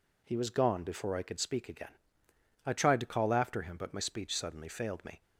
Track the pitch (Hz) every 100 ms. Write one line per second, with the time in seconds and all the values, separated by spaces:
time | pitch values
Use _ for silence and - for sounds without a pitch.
0 | _ _ _ 120 120 - 127 92 87 85
1 | 101 92 - 87 - 127 - 85 - _
2 | _ _ _ _ _ _ - 120 147 131
3 | 117 117 110 120 123 110 90 87 92 98
4 | - 110 92 - 85 80 78 - 110 92
5 | - - _